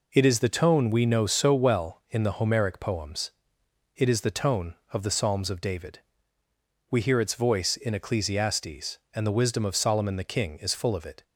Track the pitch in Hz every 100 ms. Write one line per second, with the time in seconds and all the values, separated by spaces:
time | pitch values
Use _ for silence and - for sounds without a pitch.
0 | _ 139 135 117 117 - 170 160 117 113
1 | 120 113 104 - 143 139 127 101 82 -
2 | _ 117 104 - 110 113 98 - - 87
3 | 76 80 - _ _ _ _ _ _ -
4 | 127 117 110 - 143 113 85 - _ 107
5 | 101 - 110 98 95 92 104 92 - -
6 | _ _ _ _ _ _ _ _ _ 123
7 | 120 123 107 - 120 101 87 - 117 104
8 | - 113 98 101 107 - 85 71 - -
9 | _ - 107 104 123 117 104 - 117 107
10 | 104 95 90 - 92 76 95 - 127 92
11 | 71 - _